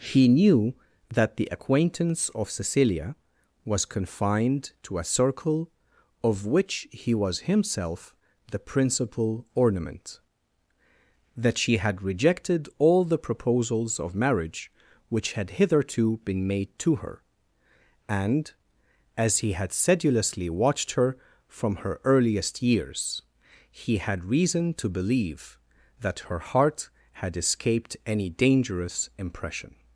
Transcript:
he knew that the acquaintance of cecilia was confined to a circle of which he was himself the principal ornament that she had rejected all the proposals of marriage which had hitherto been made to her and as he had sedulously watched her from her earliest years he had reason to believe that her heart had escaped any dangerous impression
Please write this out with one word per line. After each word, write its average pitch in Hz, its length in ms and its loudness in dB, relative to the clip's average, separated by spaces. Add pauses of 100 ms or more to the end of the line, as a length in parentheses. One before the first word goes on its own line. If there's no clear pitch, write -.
he 131 260 6
knew 131 460 6 (400)
that 110 240 2
the - 140 -2
acquaintance 165 760 0
of 110 200 -6
cecilia 107 640 0 (500)
was 104 200 -2
confined 107 840 -2 (100)
to 98 160 -8
a 82 60 -4
circle 156 680 0 (540)
of 104 240 0
which 165 440 0
he - 220 -4
was 101 320 -2
himself 107 720 -2 (340)
the 104 80 -8
principal 117 960 -2
ornament 92 680 0 (1160)
that 117 220 0
she 117 180 2
had 98 240 -2
rejected 143 680 0 (120)
all 175 260 6
the 160 140 0
proposals 117 800 -2
of 87 160 -6
marriage 101 560 -2 (380)
which 113 240 -2
had 101 280 -4
hitherto 120 640 0
been 95 220 -2
made 98 220 -2 (100)
to 165 160 2
her - 260 -12 (880)
and 107 440 -2 (600)
as 113 220 0
he 110 140 -2
had 92 200 -4
sedulously 127 760 0
watched 113 440 0
her 131 220 2 (320)
from 104 280 -2
her - 280 -8
earliest 120 600 2
years 95 580 0 (480)
he - 280 -4
had 92 340 -4
reason 170 420 0
to - 160 -4
believe 92 680 -4 (400)
that - 260 -6
her 87 140 -6
heart 143 500 0 (320)
had 87 160 -4
escaped - 600 -2 (100)
any 104 240 -2
dangerous 117 880 2
impression - 560 -10 (200)